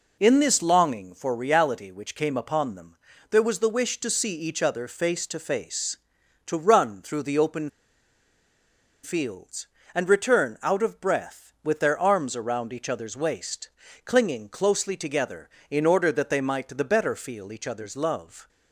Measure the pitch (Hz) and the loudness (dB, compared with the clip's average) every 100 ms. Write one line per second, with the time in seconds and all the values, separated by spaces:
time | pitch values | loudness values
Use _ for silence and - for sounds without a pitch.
0 | _ _ 202 269 294 - 170 180 165 113 | _ _ 6 6 4 2 4 4 4 -2
1 | 92 90 135 117 131 156 156 110 98 92 | -12 -8 -4 -4 2 4 4 0 -8 -12
2 | 107 - 151 127 - 156 139 92 82 _ | -14 -4 -2 -2 -2 -2 -2 -6 -16 _
3 | _ - _ 220 233 185 226 226 240 - | _ -20 _ 2 4 0 0 0 -2 -4
4 | 233 - 226 165 165 156 156 120 120 - | -4 -2 -2 -4 -6 0 0 0 -10 -2
5 | 170 175 - 160 - 131 82 - - - | -2 -2 -6 -10 -4 -4 -4 -8 -6 -10
6 | _ _ _ _ - 165 165 220 127 98 | _ _ _ _ -6 0 6 6 4 -6
7 | - 151 139 143 156 156 147 _ _ _ | -8 -6 0 2 2 0 -8 _ _ _
8 | _ _ _ _ _ _ _ _ _ _ | _ _ _ _ _ _ _ _ _ _
9 | - 175 131 92 - - - _ - 175 | -6 -4 -4 -8 -14 -16 -16 _ -6 -4
10 | 180 196 247 233 135 110 151 196 214 175 | 2 2 6 2 2 -2 0 0 0 -2
11 | 190 143 85 - - _ 151 151 151 151 | -2 -2 -2 -18 -20 _ -4 0 2 2
12 | 185 202 135 120 113 120 117 120 - 120 | 2 2 0 -6 -4 -4 -4 -8 -8 -6
13 | 110 123 160 107 - - - _ - - | -8 -4 -4 -4 -10 -12 -14 _ -20 -20
14 | - 247 208 120 104 - 202 202 - 190 | 2 2 2 -4 -10 0 0 0 -2 -6
15 | 156 143 123 85 73 - _ 143 156 185 | -4 -2 -4 -8 -16 -20 _ 2 4 4
16 | 175 147 139 143 135 135 127 131 135 135 | 4 0 -2 -2 -2 -4 -6 -6 0 0
17 | 135 110 - 113 95 110 131 110 107 131 | 0 -6 -10 -12 -12 -10 -10 -10 -12 -4
18 | 160 120 82 - - _ _ | -2 -2 -8 -20 -20 _ _